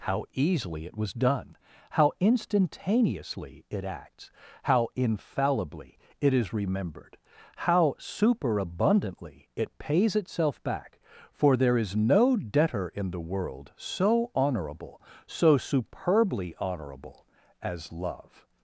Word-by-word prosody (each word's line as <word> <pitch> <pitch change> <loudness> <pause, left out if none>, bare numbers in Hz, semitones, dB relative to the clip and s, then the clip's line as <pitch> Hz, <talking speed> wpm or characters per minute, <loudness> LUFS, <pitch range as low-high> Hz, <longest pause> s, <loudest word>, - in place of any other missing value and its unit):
How - - -1
easily 115 - -1
it 100 - -16
was 105 -3 -3
done! 125 +2 0 0.3
How 150 -1 +5
instantaneously 190 - 0
it 95 -2 -5
acts! 95 -7 -10 0.3
How 120 -2 +3
infallibly 125 - -2 0.2
it 140 -2 +3
is 120 -7 +1
remembered! 95 -5 -5 0.4
How 170 -5 +3
superabundantly 100 - 0
it - - -4
pays 190 +8 +1
itself 170 -8 -1
back - - -6 0.3
for 140 -3 +5
there 125 -1 +4
is 105 -4 -2
no 200 - +5
debtor 115 - +1
in 95 0 -5
the 90 - -6
world 85 -6 -6
so 235 +5 +1
honorable, 95 - -2 0.3
so 155 -4 +5
superbly 135 - 0
honorable, 75 -8 -8 0.4
as 85 -3 -6
Love. 85 +2 -9
120 Hz, 115 wpm, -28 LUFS, -, 0.4 s, How